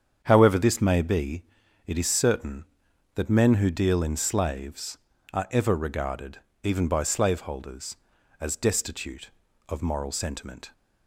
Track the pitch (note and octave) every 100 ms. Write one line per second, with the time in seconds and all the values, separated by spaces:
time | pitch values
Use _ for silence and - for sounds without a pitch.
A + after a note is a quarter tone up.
0 | _ _ - A2 A2 F#2 A#2 - G2 F2+
1 | E2 F#2 C#2+ E2+ _ _ _ _ - E2+
2 | F2 - B2 - D2 C#2 - _ _ _
3 | _ - F#2 A2 A#2+ A2 G2 E2 F#2+ F2+
4 | D#2+ D#2 - G#2+ E2+ C2+ C#2 - - -
5 | _ _ _ G2 F#2+ B2 A2 F2 D#2 C#2+
6 | C2+ C2 C2+ - _ _ G2+ F#2+ F2 D#2+
7 | D2 - G#2 F2+ - C#2 C2 C2+ - -
8 | _ _ _ _ D#2 - A2+ - - D2+
9 | - B1+ - _ _ _ - D2 E2 D2
10 | C#2+ - D#2+ C#2 C2+ B1+ - _ _ _